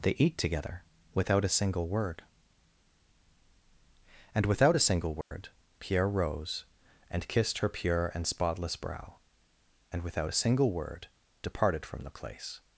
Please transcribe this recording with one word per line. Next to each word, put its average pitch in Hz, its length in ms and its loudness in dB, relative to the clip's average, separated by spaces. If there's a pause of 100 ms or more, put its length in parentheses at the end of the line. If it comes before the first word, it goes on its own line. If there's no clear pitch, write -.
They - 160 2
eat 160 200 4
together 82 460 -4 (300)
without 98 320 4
a 95 40 0
single 90 380 0
word; 95 360 -4 (2000)
and 104 140 4
without 135 300 6
a 147 100 2
single 85 280 2
word, 80 360 -10 (320)
Pierre 95 280 2
rose, 78 560 -2 (460)
and 90 160 -2
kissed - 320 0
her 104 100 0
pure 85 460 0
and 85 100 -2
spotless 85 520 -2
brow, - 400 -10 (760)
and 87 120 -4
without 82 280 -2
a - 120 -2
single 123 340 4
word - 340 -6 (360)
departed 92 440 0
from - 140 -10
the - 100 -10
place. - 500 -12 (180)